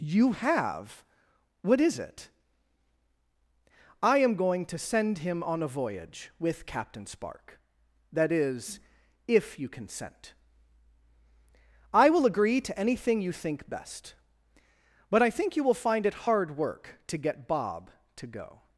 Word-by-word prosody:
"You 210 +12 +4
have? 290 +9 -2 0.6
What 250 +8 +4
is 325 +2 +3
it?" - - -13 1.7
"I 270 - +6
am 255 -5 +4
going 180 -1 0
to 165 0 -9
send 215 -2 0
him 175 +1 -4
on 165 -1 -3
a 155 - -1
voyage 110 - -8
with 165 -1 -3
Captain 110 -2 -9
Spark. - - -14 0.5
That 160 0 +1
is, 150 - -2 0.5
if 220 -8 +2
you 130 -3 -7
consent." 115 -10 -13 1.6
"I 285 - +9
will 325 -3 +4
agree 225 +2 +3
to - - -8
anything 230 +1 +1
you 180 -2 -3
think 155 -4 -7
best. - - -12 1.0
But 220 +3 +6
I 240 - +6
think 360 - -3
you 305 - +1
will 250 -3 +4
find 225 -3 +1
it 200 - -5
hard 200 -10 +1
work 155 - -6
to 165 - -4
get 150 -4 -5
Bob - - -4 0.2
to - - -14
go. - - -15
190 Hz, 140 wpm, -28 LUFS, 155-235 Hz, 1.7 s, I